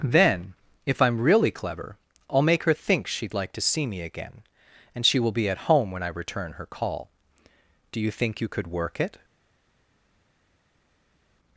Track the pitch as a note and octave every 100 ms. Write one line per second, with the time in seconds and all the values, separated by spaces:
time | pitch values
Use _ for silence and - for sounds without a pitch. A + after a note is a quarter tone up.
0 | B2+ D3+ F#3 F#2 F#2 - _ _ - B2+
1 | B2 A#2 B2+ A3 C#3 - F2+ E2 - -
2 | _ _ - C3+ D3+ E3+ - D3+ - E3+
3 | - - G#2 G2+ F#2+ - - - C#3 F#2
4 | E2+ - - - _ _ _ - _ A#2+
5 | A#2+ C3+ A#2 A2 G2+ F#2+ - D3+ G#2 F#2
6 | F2 E2+ E2+ G#2 E2+ D#2+ D#2+ - G#2+ D#2+
7 | - _ _ _ _ _ _ _ _ A2+
8 | G#2+ - A#2 - A2+ - F2 F2 E2+ -
9 | D3+ - _ _ _ _ _ _ _ _
10 | _ _ _ _ _ _ _ _ _ _
11 | _ _ _ _ _